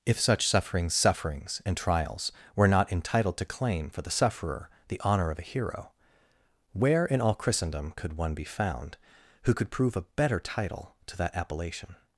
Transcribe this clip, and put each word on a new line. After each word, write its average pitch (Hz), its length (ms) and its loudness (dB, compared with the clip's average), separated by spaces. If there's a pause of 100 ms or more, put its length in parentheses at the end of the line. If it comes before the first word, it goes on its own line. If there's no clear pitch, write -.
If - 160 2
such - 280 2
sufferings 87 480 2
sufferings - 680 0
and 92 140 -2
trials - 540 0 (240)
were 101 120 6
not 98 240 6
entitled 98 460 0
to 95 80 -4
claim 90 460 -2
for - 120 -8
the 85 100 -8
sufferer - 580 0 (180)
the - 160 -6
honor 98 260 4
of 78 100 -4
a 80 100 -14
hero, - 420 -6 (800)
where 151 340 4
in 135 160 2
all 110 140 4
Christendom 78 560 -2
could 80 220 -6
one 80 200 -2
be 76 120 -6
found 78 520 -4 (460)
who 123 100 4
could - 180 -2
prove 127 260 0
a 90 80 -4
better 135 340 0
title - 560 -6 (120)
to - 100 -14
that 87 180 -2
appellation? 85 640 -6 (180)